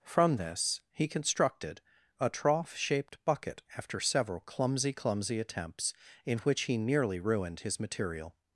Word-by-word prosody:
From 170 -5 +5
this 85 -4 0
he 155 - 0
constructed 155 -1 +1 0.4
a - - +3
trough 155 +3 +2
shaped 140 -1 -1
bucket - - -1
after - - -6
several - - +2
clumsy 135 +1 0
clumsy 105 -2 -1
attempts, 90 -7 -3 0.3
in 120 - 0
which 140 +4 +2
he 130 -4 0
nearly 115 -4 +2
ruined 90 -5 -1
his - - -2
material. 80 +1 -5
120 Hz, 140 wpm, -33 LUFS, 95-145 Hz, 0.4 s, From